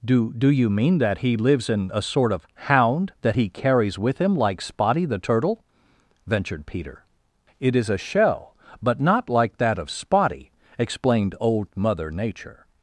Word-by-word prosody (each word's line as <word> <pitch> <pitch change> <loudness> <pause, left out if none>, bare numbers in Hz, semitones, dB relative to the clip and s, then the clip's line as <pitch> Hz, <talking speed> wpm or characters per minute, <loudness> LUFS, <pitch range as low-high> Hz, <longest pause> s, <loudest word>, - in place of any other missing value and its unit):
"Do 120 0 +2
do 135 +3 +3
you 130 -5 +3
mean 125 - +3
that 105 - 0
he 125 -2 0
lives 120 +1 +2
in 100 -4 -1
a 105 - -1
sort 125 +1 +1
of 80 -5 -5
hound 155 +12 +3
that 115 -3 +1
he 120 -5 +1
carries 115 -3 +1
with 125 +6 -1
him 190 +2 +2
like 100 - 0
Spotty 170 +3 0
the 100 - -3
Turtle?" 120 - 0 0.6
ventured - - -3
Peter. - - -11 0.5
"It 130 -1 +1
is 120 -3 +1
a 100 - 0
shell, - - 0 0.3
but 125 +1 0
not 230 - +3
like 115 -1 +1
that 115 -4 +1
of 90 - -8
Spotty," - - 0 0.3
explained 110 -7 0
Old 110 -3 0
Mother 100 -6 -2
Nature. 100 +4 -8
115 Hz, 175 wpm, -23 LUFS, 105-130 Hz, 0.6 s, do